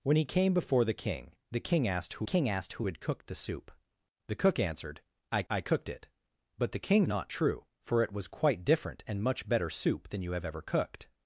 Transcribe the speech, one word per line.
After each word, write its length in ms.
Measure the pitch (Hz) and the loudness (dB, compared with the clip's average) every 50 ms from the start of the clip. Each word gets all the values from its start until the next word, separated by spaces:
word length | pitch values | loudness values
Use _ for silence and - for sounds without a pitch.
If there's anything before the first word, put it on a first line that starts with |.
| _ | _
When 140 | 135 151 | 4 4
he 80 | 156 151 | 4 2
came 280 | - - 180 190 190 180 | 2 2 4 4 4 4
before 300 | 175 - - 135 123 117 | 2 2 4 4 4 4
the 100 | 104 107 | 4 0
King, 420 | - - 110 82 65 62 67 - _ _ _ | -2 -2 -2 -2 -2 -6 -14 -20 _ _ _
the 80 | 113 - | -6 -4
King 260 | - - 175 160 127 | 0 2 2 2 4
asked 280 | 101 92 90 87 - - | 2 0 0 -2 -6 -6
who 140 | - | -6
King 240 | 110 - - 180 147 | -4 0 2 2 2
asked 260 | 113 98 95 - - - | 2 0 -2 -4 -6 -6
who 140 | - - | -4 -4
had 140 | 98 85 - | -4 -4 -4
cooked 280 | - - 139 _ - | -6 -6 -6 _ -8
the 80 | - 95 | -8 -6
soup. 340 | - - - 87 71 _ - - _ _ _ _ _ _ _ _ _ _ | -4 -4 -4 -4 -6 _ -14 -20 _ _ _ _ _ _ _ _ _ _
The 80 | - - | -8 -4
cook 220 | - - 196 180 | 2 2 2 2
answered, 440 | - 104 85 80 - - 78 76 - _ _ _ _ _ _ | 2 0 0 -2 -6 -8 -10 -12 -12 _ _ _ _ _ _
'I 120 | - 104 95 _ | -2 -2 -2 _
I 120 | 107 98 | -4 -4
cooked 260 | - - 165 - - - | 0 0 0 0 0 -6
it.' 180 | 76 - - _ _ _ _ _ _ _ _ _ _ | -10 -10 -12 _ _ _ _ _ _ _ _ _ _
But 140 | - 123 117 | -4 -4 -2
the 80 | - - | -2 -8
King 260 | - - 190 214 190 | 0 2 4 4 4
not 240 | 113 104 98 71 - | 2 0 -4 -4 -6
true, 360 | - - 165 131 76 57 - _ _ _ | -4 0 0 0 0 -2 -10 _ _ _
for 200 | _ - 120 117 | _ 0 2 2
it 100 | 117 - | 2 0
was 160 | 101 104 98 | -2 -6 -6
quite 360 | - - - - 151 117 87 90 | -8 -4 2 2 2 2 2 2
different 400 | - 160 - - 82 64 - - | 2 2 2 2 -8 -10 -8 -8
and 160 | - 107 98 | -6 -4 0
much 260 | 104 127 123 - - | 0 0 -2 -2 0
better 220 | 104 120 113 87 80 | 0 0 2 2 0
soup 400 | - - - 165 110 143 _ - | -4 -2 0 0 -2 -2 _ -8
than 120 | - 101 | -6 -4
you 100 | 90 87 | -4 -2
have 140 | 87 87 82 | -4 -4 -4
ever 160 | 82 78 80 | -6 -8 -8
cooked. 460 | - - - 160 101 - - - - _ _ _ _ | -6 -2 0 0 0 -2 -8 -20 -20 _ _ _ _